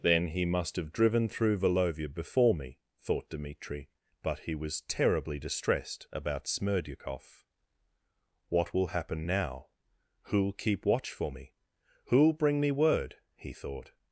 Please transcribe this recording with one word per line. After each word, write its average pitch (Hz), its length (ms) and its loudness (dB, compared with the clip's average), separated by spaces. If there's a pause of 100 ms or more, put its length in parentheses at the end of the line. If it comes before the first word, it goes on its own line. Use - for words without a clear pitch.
"Then 85 260 4
he 87 180 0
must 87 320 0
have 80 140 -4
driven 113 380 4
through 107 280 0
Volovya 90 520 2
before 95 460 2
me," 65 240 -8 (200)
thought 78 300 -2
Dmitri, 73 600 -8 (340)
but 76 160 -2
he 80 160 -4
was 78 260 -6
terribly 80 560 0
distressed 73 760 -4
about 73 360 -4
Smerdyakov. 73 960 -4 (1040)
"What 85 240 0
will 92 140 2
happen 82 400 -4
now? 85 420 -2 (560)
Who'll 101 280 2
keep 101 340 -2
watch 113 260 2
for 78 180 -4
me? 67 240 -12 (520)
Who'll 147 260 6
bring 147 280 2
me 143 120 2
word?" 135 440 0 (200)
he 67 180 -10
thought. 67 380 -10 (200)